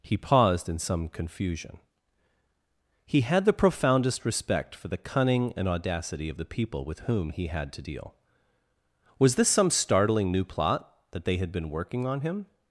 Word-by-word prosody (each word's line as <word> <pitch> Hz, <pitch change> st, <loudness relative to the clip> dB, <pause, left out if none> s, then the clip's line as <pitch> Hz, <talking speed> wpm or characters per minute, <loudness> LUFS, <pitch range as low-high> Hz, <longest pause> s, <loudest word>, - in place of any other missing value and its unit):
He -, -, -2 dB
paused 90 Hz, -1 st, +4 dB
in 85 Hz, -2 st, -5 dB
some 85 Hz, -1 st, -3 dB
confusion. 85 Hz, +1 st, -7 dB, 1.3 s
He 145 Hz, -, +3 dB
had 180 Hz, -, +2 dB
the 210 Hz, -, +6 dB
profoundest 130 Hz, -, +2 dB
respect 115 Hz, -, -2 dB
for -, -, -13 dB
the -, -, -5 dB
cunning 125 Hz, -3 st, +1 dB
and 95 Hz, -, -3 dB
audacity 85 Hz, -3 st, -4 dB
of 80 Hz, -, -9 dB
the 80 Hz, -, -7 dB
people 85 Hz, -, -5 dB
with 80 Hz, +2 st, -10 dB
whom 100 Hz, -10 st, -2 dB
he 90 Hz, +1 st, -6 dB
had 75 Hz, -4 st, -6 dB
to -, -, -12 dB
deal. -, -, -12 dB, 1.0 s
Was 135 Hz, -2 st, +6 dB
this 230 Hz, -, +5 dB
some 200 Hz, -7 st, +6 dB
startling 105 Hz, -4 st, +3 dB
new 95 Hz, +1 st, 0 dB
plot -, -, -2 dB, 0.2 s
that -, -, -9 dB
they 90 Hz, -1 st, 0 dB
had 90 Hz, -3 st, -5 dB
been 80 Hz, -4 st, -6 dB
working 125 Hz, +11 st, -5 dB
on 135 Hz, +1 st, -3 dB
him? 185 Hz, +6 st, -5 dB
95 Hz, 175 wpm, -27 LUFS, 85-130 Hz, 1.3 s, the